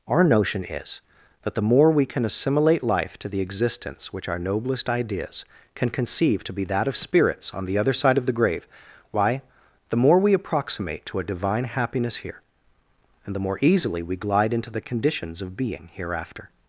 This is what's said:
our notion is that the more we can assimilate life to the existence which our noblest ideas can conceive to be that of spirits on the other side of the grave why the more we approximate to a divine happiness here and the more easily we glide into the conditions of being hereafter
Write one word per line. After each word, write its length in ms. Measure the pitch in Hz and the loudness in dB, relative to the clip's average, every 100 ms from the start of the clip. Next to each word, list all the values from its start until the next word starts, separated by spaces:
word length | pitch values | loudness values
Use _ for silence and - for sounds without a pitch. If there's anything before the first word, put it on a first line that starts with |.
| - | 0
our 160 | 131 | 4
notion 420 | 180 113 101 98 | 6 6 4 -4
is 360 | 90 76 - - _ _ _ _ | -6 -8 -10 -16 _ _ _ _
that 140 | 107 110 | -4 0
the 60 | |
more 280 | 107 123 156 | 4 6 6
we 160 | 151 135 | 4 0
can 200 | 139 110 | 0 -2
assimilate 580 | - 147 143 151 165 | 0 0 2 4 2
life 340 | 120 92 82 - | 2 0 -2 -8
to 100 | 104 | -6
the 100 | 98 | -4
existence 720 | 92 95 117 - - 69 - | -4 0 -2 -2 -8 -10 -10
which 160 | 95 92 | -8 -6
our 120 | 87 | -4
noblest 500 | 90 104 127 127 - | -2 -2 -2 -4 -2
ideas 560 | 120 117 95 71 - - - _ | -2 -2 -4 -6 -10 -14 -20 _
can 160 | - 123 | -4 -4
conceive 540 | - 120 - 165 98 | -2 -2 2 2 0
to 100 | - | -4
be 120 | 95 92 | -6 -2
that 220 | 98 120 | 0 0
of 100 | - | -2
spirits 560 | - 175 110 - - | 2 4 4 0 -8
on 120 | 95 92 | -6 -2
the 120 | 101 | 0
other 160 | 113 | 0
side 240 | 127 135 131 | 2 2 2
of 80 | 123 | 0
the 80 | |
grave 340 | 117 110 80 - - - - _ | 2 0 0 -8 -20 -20 -20 _
why 300 | 104 104 131 _ _ _ _ _ | 0 0 -2 _ _ _ _ _
the 60 | 117 | 2
more 240 | 131 180 | 6 6
we 140 | 202 | 4
approximate 720 | 190 - 156 - - 90 76 - | 2 0 -4 -2 -6 -6 -6 -6
to 140 | 95 | -6
a 40 | |
divine 400 | 90 90 98 110 | -4 -2 0 -2
happiness 540 | 117 131 120 127 120 - | -2 -4 -2 -2 -2 -4
here 240 | 92 - _ _ _ _ _ _ _ _ - | -8 -14 _ _ _ _ _ _ _ _ -8
and 80 | |
the 60 | 95 | -4
more 180 | 95 98 | -2 2
easily 400 | 143 190 113 85 | 4 4 2 -2
we 160 | 85 92 | -4 -4
glide 340 | 101 101 110 | 0 2 2
into 180 | 117 113 | 0 -2
the 120 | 110 | -8
conditions 600 | - 120 139 - 82 82 | -4 0 0 -2 -8 -8
of 140 | 92 92 | -8 -4
being 340 | 127 82 - | -6 -6 -12
hereafter 560 | - 85 85 85 - - _ | -10 -6 -6 -6 -16 -18 _